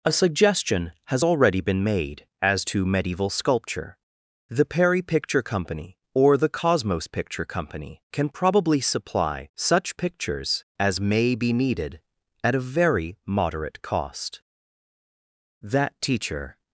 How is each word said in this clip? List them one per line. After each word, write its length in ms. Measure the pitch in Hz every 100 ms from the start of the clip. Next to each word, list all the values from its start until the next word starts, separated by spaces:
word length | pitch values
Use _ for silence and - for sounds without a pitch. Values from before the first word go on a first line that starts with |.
A 80 | 165
suggestion 800 | 156 185 151 208 190 - 95 85 -
has 180 | - 131
already 380 | 165 165 117 92
been 240 | 87 95
made 420 | 104 101 71 73 _ _
as 220 | 98 98 -
to 200 | 104 92
medieval 420 | 95 90 90 98
sculpture. 680 | - - 120 - - 71 - _ _ _ _ _
The 140 | 117
Perry 380 | 147 160 180 180
Picture 400 | 180 160 - 143
Company 560 | - 104 85 78 92 _ _
or 240 | 131 139 143
the 100 | 151
Cosmos 600 | - 170 170 107 85 -
Picture 360 | 92 - -
Company 580 | 82 92 78 78 73 - _
can 160 | - 143
probably 500 | - 185 202 160 151
supply 720 | - 120 - 101 80 71 69 -
such 420 | - 175 - -
pictures 640 | 175 _ - 71 69 - _ -
as 220 | 101 92
may 340 | 101 107 120 120
be 160 | 120
needed 480 | 120 131 90 73 71 _ _ _ _
at 140 | 120 131
a 40 |
very 580 | 127 139 175 110 82 - -
moderate 560 | 101 85 78 76 -
cost. 580 | - 95 69 - - - _ _ _ _ _ _ _ _ _ _ _ _
That 380 | 104 135 139 _
teacher 600 | - 120 - 73 69 - _